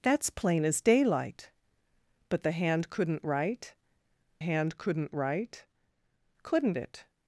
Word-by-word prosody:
That's 285 +3 +3
plain 170 -7 +1
as 155 -1 +2
daylight." 235 +2 +3 0.8
"But 175 - -1
the 155 - +1
hand 165 0 0
couldn't 165 -7 -2
write 155 - -2 0.6
hand 160 0 -1
couldn't 160 -7 -3
write?" 150 - -4 0.8
"Couldn't 275 - +1
it? - - -10
165 Hz, 115 wpm, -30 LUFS, 155-225 Hz, 0.8 s, That's